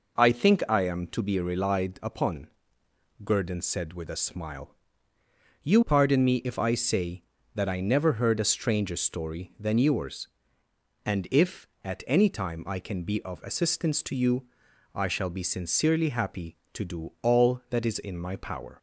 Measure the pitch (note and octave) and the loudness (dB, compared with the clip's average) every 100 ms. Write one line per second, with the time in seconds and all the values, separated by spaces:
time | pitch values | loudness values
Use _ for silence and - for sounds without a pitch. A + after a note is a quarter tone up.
0 | _ - A#2+ A#2+ G3+ G3+ - G#2+ F#2 F2 | _ 4 4 6 4 4 4 2 2 -2
1 | F2+ - G2 F#2+ F2 F2+ G2 G2 F#2+ F#2+ | -4 -4 0 0 0 0 0 0 -2 -6
2 | - - C3 D#2 - _ _ _ _ _ | -10 -2 -2 -2 -12 _ _ _ _ _
3 | _ _ G#2 G2+ F2+ F2+ - G2 E2 F2 | _ _ 0 0 0 -4 -4 -4 -6 -8
4 | D#2 D#2+ - - D#2 C#2+ D#2+ _ _ _ | -8 -4 -4 -6 -8 -10 -14 _ _ _
5 | _ _ _ _ _ _ C#3+ G#3+ A#3 C#3+ | _ _ _ _ _ _ 2 4 6 4
6 | C#3 C3+ B2+ B2+ B2 - A#2 A#2+ - G2+ | 6 6 4 2 -2 -2 0 0 0 0
7 | F2 F2+ _ _ _ - F#2+ F#2 F#2+ C#3 | -2 -6 _ _ _ -2 -2 0 0 2
8 | D#3 A2+ A#2+ A2 G#2+ - - G#2+ G2+ F2 | 2 2 0 2 0 0 0 0 0 -2
9 | - F2+ D#2+ E2 F2+ - G#2 A2+ C#3+ A#2 | -2 -2 -6 -6 -10 -6 0 2 4 2
10 | C#2 - - _ _ _ _ _ _ _ | -2 -10 -14 _ _ _ _ _ _ _
11 | - G2+ F#2 C3+ F3+ - - _ F#2+ - | -2 -2 2 2 2 -2 -20 _ -8 -8
12 | - D3+ G#3 - F#2 E2 E2 F#2+ - G2 | 0 2 2 0 -6 -6 -6 -8 -4 -6
13 | F2 G#2 F#2 F2+ - - E3+ - D#3+ D3 | -2 -4 -4 -10 -6 -2 -2 0 -2 -2
14 | - C3+ B2 B2+ - _ _ _ _ - | -4 0 2 0 -4 _ _ _ _ -4
15 | G2 - F#2 F2+ F2 F#2 F2 - D#3 D#3+ | -4 -2 -4 -2 -4 -4 -2 2 2 2
16 | D#3+ A#2+ G2+ - E2 _ _ - F#2 F2 | 0 -2 -4 -6 -10 _ _ -8 -6 -4
17 | D#2+ _ A#2 A#2+ B2 B2 _ A#2+ A#2 G#2 | -8 _ 2 4 4 2 _ -2 -2 -4
18 | G2 F2 F2 F#2+ - D2 B1 - | -6 -6 -6 -6 -8 -8 -8 -14